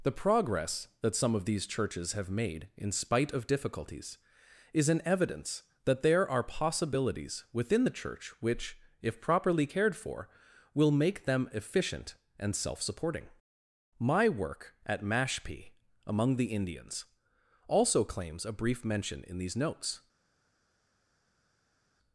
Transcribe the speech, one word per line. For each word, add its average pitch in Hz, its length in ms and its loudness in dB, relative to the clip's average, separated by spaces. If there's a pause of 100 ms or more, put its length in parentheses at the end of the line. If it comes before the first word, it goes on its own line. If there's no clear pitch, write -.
The 139 80 2
progress 135 760 0 (140)
that 113 140 2
some 117 200 2
of 98 100 0
these 104 220 0
churches 95 460 -4
have 98 160 -4
made 95 460 -4
in 101 160 -4
spite 127 420 0
of 131 120 -4
difficulties - 720 -4 (560)
is 151 160 4
an 165 160 4
evidence 175 580 -2 (220)
that 131 160 2
there 170 260 6
are 123 160 2
possibilities 135 1000 -2 (100)
within 196 320 2
the 196 80 4
church - 380 -10 (120)
which, - 380 -2 (220)
if 110 180 -2
properly 170 480 2
cared 190 320 0
for, - 320 -10 (460)
will 151 160 8
make 151 340 2
them 131 280 2
efficient - 600 -2 (220)
and 101 180 -2
self - 280 -4
supporting. 120 460 -4 (680)
My 175 300 4
work 92 460 -4 (100)
at 104 180 -2
Mashpee, 107 680 -2 (360)
among 117 320 2
the 120 160 0
Indians, 85 540 -6 (600)
also 165 380 4
claims 85 400 -6
a 110 80 -6
brief 117 320 0
mention 104 380 -2
in 90 160 -8
these 92 180 -4
notes. - 460 -4 (2000)